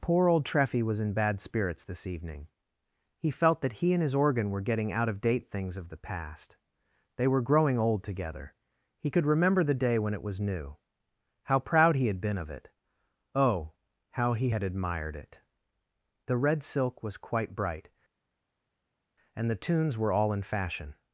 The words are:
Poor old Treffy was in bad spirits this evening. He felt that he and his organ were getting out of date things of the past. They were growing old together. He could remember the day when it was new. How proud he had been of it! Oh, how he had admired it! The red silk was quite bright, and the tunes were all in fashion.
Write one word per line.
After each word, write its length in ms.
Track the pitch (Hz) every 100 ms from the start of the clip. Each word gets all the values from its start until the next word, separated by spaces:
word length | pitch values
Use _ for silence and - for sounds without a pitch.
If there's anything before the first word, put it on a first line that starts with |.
Poor 260 | - 170 180
old 180 | 170
Treffy 360 | - 151 139 123
was 180 | 113 107
in 140 | 107
bad 260 | 104 107 98
spirits 440 | - 117 95 82
this 240 | - 87 95
evening. 400 | 87 82 73 73 _ _ _ _ _ _ _
He 100 | 160
felt 320 | - 165 160
that 120 | 135
he 200 | - 175
and 80 | 180
his 140 | 156
organ 340 | 139 147 120 104
were 120 | 98
getting 300 | 101 113 107
out 160 | 95 117
of 140 | 101
date 300 | 117 120 -
things 260 | 101 95 92
of 120 | 87
the 80 | 80
past. 600 | - 90 78 78 - - _ _ _ _ _ -
They 100 | 131
were 140 | 131
growing 360 | 120 151 151 123
old 260 | 113 107
together. 520 | - 92 82 69 67 _ _ _ _ _
He 140 | 151
could 160 | 180 147
remember 360 | 151 180 190
the 120 | 147
day 240 | 131 123 117
when 160 | 107
it 80 | 101
was 180 | 104 95
new. 360 | 104 90 73 71 _ _ _ _ _ _
How 160 | - 135
proud 360 | - 160 165
he 120 | 143 120
had 120 | 95
been 200 | 104 101
of 100 | 76
it! 220 | 69 - _ _ _ _ _ _
Oh, 380 | 135 135 95 76 _ _ _ _
how 220 | - 123
he 160 | 113 127
had 160 | 113
admired 540 | 95 95 90 85 78 76
it! 240 | - - _ _ _ _ _ _ _ _ -
The 100 | 123
red 260 | 143 156
silk 400 | - 139 127 -
was 140 | 107 -
quite 380 | - 113 110
bright, 340 | 98 95 80 - _ _ _ _ _ _ _ _ _ _ _ _ _ _ -
and 140 | 117
the 60 | 110
tunes 420 | - 170 160 113
were 140 | 110
all 200 | 95 107
in 120 | 101
fashion. 500 | 92 104 90 - 73 - _